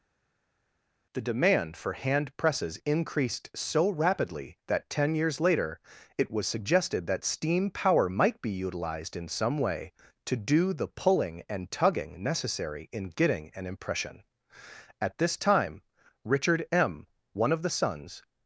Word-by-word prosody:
The - - -3
demand 85 -1 +3
for - - -4
hand 140 +1 -1
presses 140 - 0
increased 150 -4 -1
so 165 +5 +2
rapidly 155 - -1
that - - -1
ten 145 +2 +1
years 160 -1 0
later 165 - +2 0.4
it - - +1
was 105 -2 -1
suggested 115 - +1
that 95 - -1
steam 180 +5 +1
power 185 - +4
might 150 - +2
be 115 - -3
utilized 85 -4 -5
in 85 -2 -7
some - - 0
way - - -2 0.3
to 130 - 0
do 155 - +3
the - - -4
pulling 85 - +1
and 95 -4 -6
tugging - - +1
necessary 75 +1 -2
in 95 -5 -7
getting 80 0 +1
an 95 -1 -8
impression. 90 +1 -5 0.8
At - - -3
this - - +2
time - - +3 0.4
Richard 150 +7 +2
M, 130 - +2 0.2
one 115 +9 +2
of 165 +1 -1
the 180 - 0
sons 75 - -2
125 Hz, 145 wpm, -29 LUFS, -, 0.8 s, power